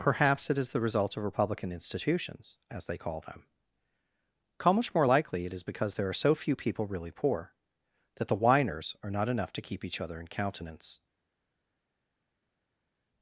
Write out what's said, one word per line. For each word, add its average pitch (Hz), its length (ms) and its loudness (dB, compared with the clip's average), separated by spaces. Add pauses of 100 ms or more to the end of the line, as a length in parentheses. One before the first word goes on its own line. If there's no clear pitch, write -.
Perhaps 139 480 4
it 139 80 2
is 135 140 -2
the 117 100 0
result 107 340 2
of 107 80 -4
republican 101 480 0
institutions, - 840 -4 (140)
as - 160 -8
they 87 100 -6
call 80 240 -6
them. - 240 -16 (1160)
how 175 80 8
Much 220 240 0
more 147 140 6
likely 123 400 2
it 92 80 -6
is 90 80 -8
because 104 320 -2
there 98 120 0
are 92 60 -2
so 151 220 4
few 143 200 -2
people 110 300 -2
really 87 260 -6
poor, 85 440 -2 (640)
that 113 120 -2
the 113 60 4
whiners 110 680 4
are 101 80 -6
not 101 160 0
enough 113 260 0
to 107 100 -6
keep - 200 -8
each 90 160 -6
other 82 220 -6
in 85 80 -12
countenance. 85 720 -6 (2250)